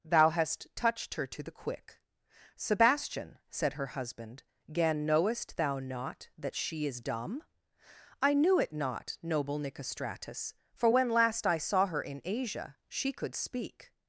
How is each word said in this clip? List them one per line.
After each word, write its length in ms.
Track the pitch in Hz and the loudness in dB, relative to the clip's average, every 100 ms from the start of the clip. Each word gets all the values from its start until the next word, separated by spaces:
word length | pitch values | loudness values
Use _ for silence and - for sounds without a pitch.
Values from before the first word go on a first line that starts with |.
Thou 260 | 160 160 160 | 4 8 8
hast 360 | 165 160 - - | 6 0 -2 -10
touched 380 | - 233 233 - | 0 0 0 -8
her 140 | - 135 | -6 -6
to 160 | - | -6
the 80 | 139 | -10
quick, 500 | - - 101 - - _ _ _ _ - | -6 -6 -6 -12 -20 _ _ _ _ -20
Sebastian," 840 | - - 196 226 285 - - 82 - _ | -12 -4 6 6 4 -4 -8 -8 -14 _
said 240 | - 147 | -4 -2
her 140 | 143 135 | -2 -6
husband;" 560 | 143 123 - 110 127 _ _ - | -4 -8 -8 -12 -14 _ _ -6
gan 340 | 156 160 151 | 0 2 2
knowest 520 | 151 156 196 233 - - | 4 4 4 -2 -6 -2
thou 220 | 147 139 | -2 -2
not 500 | 131 127 135 - - - | -4 -6 -6 -10 -18 -8
that 180 | - | -6
she 320 | - - 160 147 | -4 -4 -2 -4
is 140 | 123 | -4
dumb?"" 420 | 123 117 123 262 - _ _ _ - - - - | -4 -4 -4 -8 -10 _ _ _ -20 -20 -20 -2
I 120 | 285 | 2
knew 260 | 285 330 370 | 4 6 4
it 140 | - | 2
not, 440 | 151 139 117 - - | 0 -2 -2 -8 -10
noble 380 | 165 156 135 147 | -2 0 0 -2
Nicostratus; 920 | 143 - - - 120 92 - 123 - - _ | -4 -6 -10 -6 -6 -6 -10 -8 -10 -12 _
for 160 | _ 233 | _ 4
when 220 | 247 247 | 4 4
last 360 | 233 226 226 196 | 4 2 2 0
I 120 | 165 | 0
saw 280 | - 190 190 | 0 2 2
her 140 | 160 | 0
in 200 | - 139 | -4 -6
Asia 540 | 170 233 247 107 80 - _ | -4 -4 -4 -6 -10 -14 _
she 240 | - 269 | -4 -4
could 240 | - 135 - | -4 -6 -6
speak." 580 | - 247 202 _ - _ | -6 -6 -6 _ -20 _